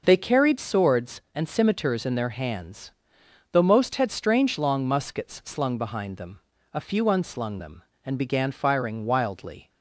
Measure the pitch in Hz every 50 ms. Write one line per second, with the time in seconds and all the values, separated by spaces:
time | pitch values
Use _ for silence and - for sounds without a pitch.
0 | - - 185 185 - - 247 262 285 302 294 - - - - 190 185 151 127 120
1 | 123 - - - _ _ _ 147 160 - - - 220 220 214 - - 139 120 113
2 | - 131 127 120 120 120 107 120 131 123 113 92 87 82 104 - - - _ _
3 | _ _ _ _ _ _ _ _ _ _ - 175 175 185 202 254 254 - - -
4 | 262 220 - - - 214 220 254 277 247 - - 147 143 139 135 135 127 135 143
5 | - - - - - _ - - _ - - - 139 127 123 113 113 104 117 110
6 | 101 101 95 98 92 87 101 - _ _ _ _ _ _ - 147 - - 196 208
7 | 226 220 196 185 175 - - 123 117 107 104 95 85 76 76 80 _ _ _ _
8 | _ 131 135 127 135 123 139 131 131 139 131 - - 139 139 135 123 113 110 113
9 | 107 110 123 131 120 104 98 - - 90 73 69 - _ _ _